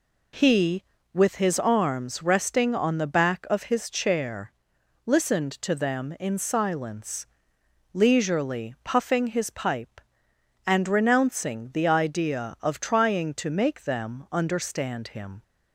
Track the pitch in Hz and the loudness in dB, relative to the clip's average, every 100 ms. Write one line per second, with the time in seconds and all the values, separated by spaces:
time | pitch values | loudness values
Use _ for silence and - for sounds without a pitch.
0 | _ _ _ - 285 220 170 180 _ _ | _ _ _ 2 4 6 2 -2 _ _
1 | _ 175 196 - 190 175 233 233 170 127 | _ 2 2 4 0 2 2 2 2 -2
2 | 123 - 165 190 - 254 240 240 160 160 | -6 -4 2 2 2 0 0 0 -2 -2
3 | 151 170 170 180 - 208 - 233 - - | 0 4 2 0 -2 -4 0 -4 -4 -4
4 | 214 170 127 107 101 _ _ _ _ _ | 0 0 -2 -6 -10 _ _ _ _ _
5 | - 330 - 156 143 - - 151 143 131 | 0 0 2 -2 -2 -6 -4 -2 -2 -4
6 | 135 165 190 196 - 233 208 160 117 107 | -6 -6 -4 -4 -2 -2 0 -4 -6 -10
7 | - - - _ _ _ _ _ _ 180 | -10 -12 -12 _ _ _ _ _ _ 2
8 | 226 254 190 165 135 123 113 123 - 247 | 4 4 2 -2 -2 -6 -8 -12 -2 -2
9 | - 254 247 226 214 - 190 131 120 - | 2 0 0 -2 -4 -4 -2 -2 -6 -20
10 | _ _ _ _ _ _ - 190 185 208 | _ _ _ _ _ _ 2 2 4 2
11 | 220 254 262 - 151 113 120 156 165 160 | 4 4 4 0 -6 -6 -6 -2 2 2
12 | 160 165 160 135 117 - 151 151 - 226 | 2 0 -2 -2 -6 -4 -4 -4 0 2
13 | 226 196 160 147 156 165 262 - - 123 | 4 2 -2 -4 -4 0 0 0 -4 -4
14 | 110 123 - 170 165 180 - - 131 120 | -4 -10 -6 -2 0 -2 -4 -6 -6 -6
15 | 113 113 98 98 _ _ _ | -10 -12 -12 -14 _ _ _